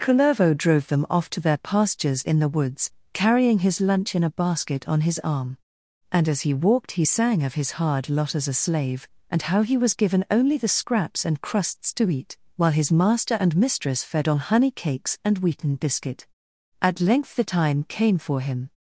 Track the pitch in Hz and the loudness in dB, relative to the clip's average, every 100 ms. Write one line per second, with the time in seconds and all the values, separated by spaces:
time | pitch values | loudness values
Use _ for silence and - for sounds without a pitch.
0 | - 254 285 262 175 147 170 151 143 143 | 2 2 4 4 2 4 2 2 2 -2
1 | 147 175 - - 160 147 - 202 208 - | 0 -2 -2 -4 -2 -2 0 0 0 -2
2 | 147 131 - 156 151 151 135 135 - - | -2 -2 0 2 2 0 -2 -4 -10 -10
3 | _ - 208 247 247 214 190 180 190 196 | _ -2 2 2 2 2 0 0 0 0
4 | 202 180 165 - 180 170 - 139 - 156 | 0 -2 -2 -2 -2 -2 -4 -6 -2 0
5 | 160 165 160 143 127 131 _ _ _ _ | 0 -2 -4 -4 -6 -10 _ _ _ _
6 | _ 175 156 143 151 139 175 247 - - | _ 0 0 0 -2 0 2 0 -2 -2
7 | 156 - 240 196 139 151 139 - 160 139 | -2 0 0 0 0 -2 -6 -2 0 0
8 | 135 147 147 156 139 127 - 165 131 127 | -2 -2 -2 -4 -4 -4 -2 -2 -2 -6
9 | - - _ 165 - 190 220 262 233 - | -10 -20 _ -4 0 0 0 0 0 0
10 | 202 180 - 220 269 302 214 - - 233 | 2 2 2 2 2 0 -2 -2 0 -2
11 | 165 - 165 151 - 214 170 - - - | -2 -4 -4 -4 -2 -2 -2 -6 -10 -2
12 | 208 135 - - - - 165 151 147 165 | 0 0 -6 -18 -18 0 2 2 2 4
13 | 190 233 - 220 185 156 254 - 143 131 | 4 2 -2 0 2 2 0 0 -4 -4
14 | - 160 151 147 - 226 262 - 160 131 | -2 -2 0 0 2 2 2 0 -4 -4
15 | - - 208 196 185 151 147 139 151 - | -6 -4 -2 0 0 0 -2 -2 -2 -4
16 | 139 - - _ _ _ _ _ 185 175 | -6 -10 -16 _ _ _ _ _ -2 2
17 | 180 262 269 - 220 180 156 143 147 - | 2 2 0 -4 -2 0 2 0 -4 0
18 | 220 180 - 135 135 127 127 _ _ | 2 2 0 -4 -2 -6 -8 _ _